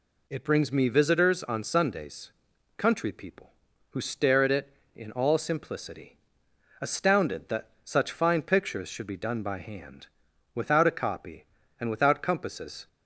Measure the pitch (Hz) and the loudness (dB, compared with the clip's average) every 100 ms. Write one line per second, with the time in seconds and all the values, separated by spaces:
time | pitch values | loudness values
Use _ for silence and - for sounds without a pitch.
0 | _ _ _ 135 - 151 127 139 127 127 | _ _ _ -8 2 2 4 2 4 4
1 | 147 165 180 180 - 110 104 170 151 82 | 4 4 4 2 -2 -4 0 0 0 -4
2 | 73 - - _ _ _ _ - 220 226 | -12 -14 -18 _ _ _ _ -2 0 0
3 | 107 - 87 - - _ _ _ _ 135 | -4 -6 -16 -16 -20 _ _ _ _ -8
4 | - - 139 135 135 139 - _ _ - | -8 0 4 4 4 0 -4 _ _ -14
5 | 107 123 135 156 - 160 - 98 - 78 | -10 -2 2 2 0 -6 -6 -10 -10 -16
6 | 73 _ _ _ _ _ _ _ 135 - | -18 _ _ _ _ _ _ _ -8 0
7 | 190 202 160 82 - 113 - _ - 147 | 4 4 2 -2 -4 -6 -6 _ 0 0
8 | - - 165 170 - 190 190 98 87 - | 0 0 2 2 2 0 0 -8 -8 -10
9 | 101 92 110 117 101 95 - 104 73 69 | -8 -6 -4 -4 -4 -6 -10 -14 -14 -20
10 | - _ _ _ _ 120 120 151 165 156 | -20 _ _ _ _ -8 2 4 4 2
11 | 113 90 87 78 _ _ _ _ 117 110 | -4 -4 -10 -18 _ _ _ _ -6 2
12 | 139 147 - 175 - - 78 - - _ | 2 2 -2 -4 -4 -10 -12 -12 -18 _